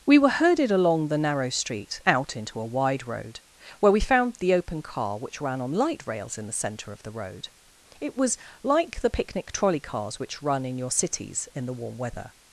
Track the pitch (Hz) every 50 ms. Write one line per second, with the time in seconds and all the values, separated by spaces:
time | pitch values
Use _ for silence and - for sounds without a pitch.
0 | _ - 285 294 277 269 - - 311 349 349 330 285 226 202 185 180 170 165 160
1 | 156 147 151 151 151 151 147 139 131 131 - - - - 127 104 101 - - -
2 | - 196 156 127 135 - - 120 107 - - 113 110 113 117 131 135 135 135 131
3 | 127 123 113 107 107 110 113 - - _ - - - - - - - 208 196 214
4 | - - 262 254 247 247 226 - 180 180 185 180 175 - 170 156 - - - 135
5 | 113 101 104 110 123 - - - 151 135 131 131 127 127 151 196 269 330 311 -
6 | - - 110 107 101 117 - 113 107 101 - - - 107 107 107 - 107 101 -
7 | - 110 104 113 101 92 98 101 - - - _ _ - _ _ _ - - -
8 | 285 294 - 247 269 247 - - - - - - - - 277 320 339 - - -
9 | - 233 - - - - - 190 - - - - 208 196 170 147 - - - 113
10 | 104 104 - - 131 - - - 143 147 139 135 131 127 127 127 127 127 - -
11 | - - - - 98 104 131 - - - _ 143 127 123 127 120 117 110 113 117
12 | 127 120 - 95 98 120 - - _ _